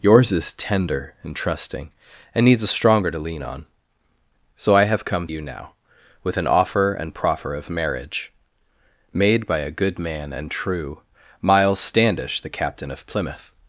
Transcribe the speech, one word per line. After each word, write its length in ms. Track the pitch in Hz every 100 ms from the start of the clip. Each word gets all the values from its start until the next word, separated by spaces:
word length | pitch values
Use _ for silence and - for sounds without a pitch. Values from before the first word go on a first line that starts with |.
Yours 280 | 101 117 123
is 220 | 90 -
tender 600 | - - 98 87 69 67 _
and 120 | 78
trusting, 560 | 76 - 80 - 69 76 _ _ - -
and 120 | -
needs 180 | 120 120
a 40 | 107
stronger 440 | - 117 107 90
to 80 | 78
lean 240 | 80 80
on; 240 | 64 76 76 _ _ _ _ _ _ _ _ -
So 180 | -
I 100 | 101
have 200 | 104 107
come 240 | - 90 82
you 140 | 78
now, 300 | 73 - - _ _ _ _ _
with 160 | 92 92
an 80 | 76
offer 460 | 82 92 104 98
and 220 | 98 80
proffer 400 | - 87 78 -
of 140 | 73 78
marriage 640 | 85 78 65 67 - - _ _ _ _ _ _ _ _
Made 320 | 90 101 117
by 140 | 110 80
a 120 | 73
good 280 | 85 98 87
man 340 | 85 78 73
and 180 | 65 76
true, 500 | - - 90 71 73 _ _ _ _
Miles 380 | 92 95 98 98
Standish 600 | - 113 113 87 64 -
the 80 | -
Captain 420 | - 73 - 71
of 140 | 67
Plymouth!" 480 | - 107 80 - - _